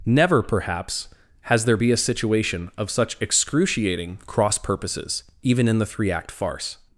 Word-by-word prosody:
Never 155 Hz, +9 st, +5 dB
perhaps -, -, -4 dB, 0.3 s
has 115 Hz, -1 st, +2 dB
there 115 Hz, -3 st, +4 dB
be 120 Hz, +2 st, +2 dB
a 120 Hz, -, +3 dB
situation 110 Hz, -6 st, 0 dB
of 105 Hz, -2 st, -4 dB
such -, -, -1 dB
excruciating 100 Hz, -, +1 dB
cross 105 Hz, -2 st, +2 dB
purposes 100 Hz, -2 st, -4 dB, 0.2 s
even 125 Hz, -2 st, +3 dB
in 110 Hz, 0 st, +2 dB
the 110 Hz, -, +1 dB
three 105 Hz, -1 st, -3 dB
act 80 Hz, -2 st, -5 dB
farce. -, -, -6 dB
110 Hz, 155 wpm, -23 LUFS, 100-120 Hz, 0.3 s, Never